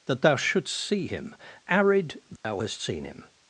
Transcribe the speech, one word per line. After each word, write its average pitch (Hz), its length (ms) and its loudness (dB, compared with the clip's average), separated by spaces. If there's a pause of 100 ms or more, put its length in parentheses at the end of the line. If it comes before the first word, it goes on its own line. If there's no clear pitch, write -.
That 131 180 -2
thou 147 160 6
shouldst - 400 -2
see 190 300 -2
him: - 280 -8 (320)
arid 196 640 2
thou 107 300 -6
hast 107 240 -4
seen 78 240 -6
him. 69 180 -14 (260)